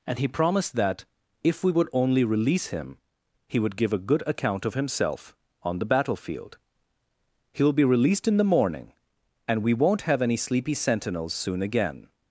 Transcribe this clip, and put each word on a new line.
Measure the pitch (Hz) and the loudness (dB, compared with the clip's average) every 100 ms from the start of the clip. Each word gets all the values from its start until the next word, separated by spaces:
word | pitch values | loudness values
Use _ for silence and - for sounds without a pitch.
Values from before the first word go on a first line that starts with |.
And | - - | -4 -2
he | 135 | -2
promised | - 165 196 - | 0 2 2 -2
that | 120 101 92 - _ _ _ | 0 0 -2 -10 _ _ _
if | 165 165 | -2 0
we | 185 | 0
would | 165 165 | 2 0
only | 127 131 131 | 0 2 2
release | 117 107 117 180 - | 2 2 2 0 -2
him, | 85 65 67 _ _ _ _ _ | -6 -8 -14 _ _ _ _ _
he | 123 | -2
would | 107 | -2
give | - 110 | 0 0
a | 101 | 0
good | 98 147 | 0 0
account | - - 127 98 | 0 -2 -2 -2
of | 110 | -4
himself | 127 139 - 87 69 - _ _ _ | -4 -6 -2 -2 -4 -12 _ _ _
on | 87 90 | -6 -4
the | |
battlefield. | 104 131 139 101 - 73 - - _ _ _ _ _ _ _ _ _ | 0 0 0 -6 -6 -10 -12 -20 _ _ _ _ _ _ _ _ _
He | - | 0
will | 143 | 2
be | 143 | 4
released | 135 123 135 196 - | 4 4 4 2 2
in | 208 | 2
the | |
morning, | 202 165 98 73 57 _ _ _ _ _ - | 4 4 2 -2 -12 _ _ _ _ _ -2
and | 110 | 0
we | 113 | 2
won't | 117 156 202 | 2 2 2
have | - 135 | 0 0
any | 123 117 | 0 0
sleepy | - 127 131 | -2 -2 -2
sentinels | 143 - 110 110 87 82 | -4 0 -2 -2 -6 -6
soon | - - 92 | -6 -4 -4
again." | 101 117 92 65 53 _ _ | -2 -2 -2 -6 -20 _ _